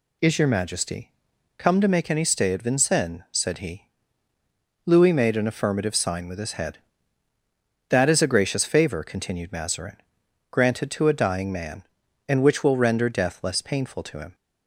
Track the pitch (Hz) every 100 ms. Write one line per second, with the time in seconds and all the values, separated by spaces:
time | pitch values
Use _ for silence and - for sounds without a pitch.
0 | _ _ 160 156 147 104 90 90 - 98
1 | - _ _ _ _ - 180 185 202 180
2 | - 156 160 - 98 92 113 135 - 180
3 | 87 87 - - - 85 85 87 _ _
4 | _ _ _ _ _ _ _ _ - 170
5 | 180 156 113 110 107 - 107 101 104 -
6 | - 87 87 90 107 - 78 - _ _
7 | _ _ _ _ _ _ _ _ _ 127
8 | 135 160 151 117 98 101 - 156 160 82
9 | - 98 - 87 85 82 80 - 85 -
10 | _ _ _ _ _ - 123 123 143 -
11 | 156 143 104 92 95 92 80 85 _ _
12 | _ _ - 135 139 - 143 131 120 113
13 | 120 113 90 - 92 92 - 139 127 -
14 | - 76 80 _ _ _